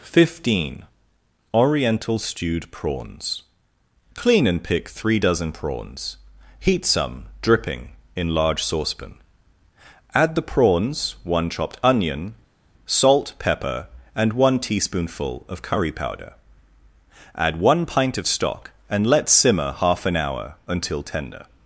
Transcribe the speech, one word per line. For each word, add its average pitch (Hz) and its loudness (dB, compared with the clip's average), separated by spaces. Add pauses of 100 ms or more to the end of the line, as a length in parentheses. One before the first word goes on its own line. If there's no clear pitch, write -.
Fifteen, 104 0 (680)
Oriental 117 2
Stewed 82 -4
Prawns. 62 -6 (720)
Clean 226 4
and 87 2
pick - -2
three 110 0
dozen 85 0
prawns. 60 -8 (420)
Heat 185 2
some 62 -2 (180)
dripping 69 2 (240)
in 85 -2
large 80 2
saucepan; - -6 (1000)
add 160 2
the 165 2
prawns, 117 2
one 85 0
chopped - -6
onion, 98 0 (540)
salt, - 4
pepper 67 -2 (280)
and 110 0
one 131 4
teaspoonful 85 -4
of 90 -12
curry 85 0
powder. 53 -8 (1000)
Add 80 -2
one 147 4
pint 131 0
of 95 -4
stock - -4 (180)
and 104 2
let 139 2
simmer 76 4
half 90 2
an 90 0
hour 67 -4 (120)
until 82 -4
tender. 69 -10 (200)